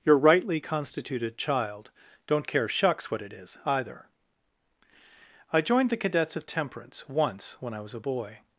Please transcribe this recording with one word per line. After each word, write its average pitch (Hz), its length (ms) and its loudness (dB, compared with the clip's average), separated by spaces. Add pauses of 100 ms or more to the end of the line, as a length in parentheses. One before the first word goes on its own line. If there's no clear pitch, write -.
Your 151 120 8
rightly 160 420 6
constituted 135 760 -6
child 110 540 -4 (360)
don't 151 200 0
care 123 200 0
shucks - 440 0
what 107 100 -4
it 101 120 -14
is, 95 320 -12
either. 131 420 -2 (1500)
I 160 80 4
joined 247 280 2
the 240 80 0
Cadets 170 380 0
of 151 100 -6
Temperance, - 640 -8
once, 135 500 -2
when 123 140 -8
I 107 80 -8
was 104 120 -12
a 120 60 -8
boy. 113 420 -6 (200)